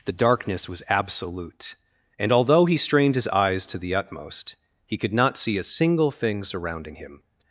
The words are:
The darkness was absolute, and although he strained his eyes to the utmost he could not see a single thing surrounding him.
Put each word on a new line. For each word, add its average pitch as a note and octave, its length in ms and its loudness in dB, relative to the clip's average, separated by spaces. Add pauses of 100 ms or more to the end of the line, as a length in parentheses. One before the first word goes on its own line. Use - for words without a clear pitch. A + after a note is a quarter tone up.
The G2 80 -4
darkness A#2 540 0
was F2+ 220 -10
absolute, F2+ 840 -4 (420)
and G#2 140 0
although B2+ 340 6
he E3+ 120 2
strained C#3+ 360 2
his B2+ 140 0
eyes F#2+ 400 2
to - 100 -10
the F2+ 160 -4
utmost E2 600 -6 (320)
he - 100 -4
could G2+ 160 -2
not B2+ 240 2
see G#2 200 -2
a F#2 60 -2
single E3 480 2
thing G#2 320 -4
surrounding E2 520 -8
him. C#2+ 280 -18 (260)